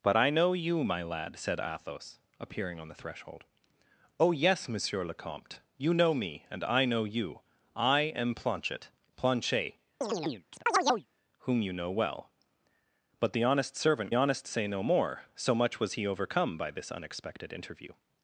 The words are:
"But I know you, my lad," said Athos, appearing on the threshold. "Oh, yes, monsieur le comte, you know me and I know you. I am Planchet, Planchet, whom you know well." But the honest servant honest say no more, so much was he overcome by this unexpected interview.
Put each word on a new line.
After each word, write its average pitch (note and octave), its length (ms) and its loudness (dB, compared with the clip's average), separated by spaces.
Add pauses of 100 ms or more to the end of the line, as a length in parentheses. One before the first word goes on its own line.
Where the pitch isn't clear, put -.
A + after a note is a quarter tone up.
"But G2+ 140 6
I C3 140 6
know E3+ 220 4
you, E3+ 300 0
my F2 200 0
lad," F2 340 -6
said - 220 -2
Athos, - 580 -8 (220)
appearing F2+ 400 -8
on D#2+ 80 -10
the D#2 80 -14
threshold. - 480 -12 (760)
"Oh, F3 120 6
yes, E3+ 360 2
monsieur G2+ 380 -2
le E2+ 80 -6
comte, - 460 -10 (180)
you D3+ 160 2
know E3 220 4
me F2+ 340 -4
and F2+ 140 -6
I B2+ 220 2
know A#2 180 2
you. G#2 380 -4 (340)
I C#3 400 2
am A#2+ 180 0
Planchet, - 560 -4 (260)
Planchet, B2 600 0 (1700)
whom B2 200 2
you F#2+ 120 0
know F2 180 -2
well." F#2+ 400 -2 (880)
But A2 140 2
the A2+ 100 2
honest C3 340 2
servant B2 380 2
honest C3 340 2
say G#2+ 220 -2
no G2 140 -2
more, A2+ 420 0 (100)
so - 200 2
much A#2+ 260 2
was G#2 140 0
he G2+ 120 -2
overcome G2 520 0
by D#2 120 -4
this D2+ 220 -10
unexpected D#2+ 600 -12
interview. - 400 -12 (300)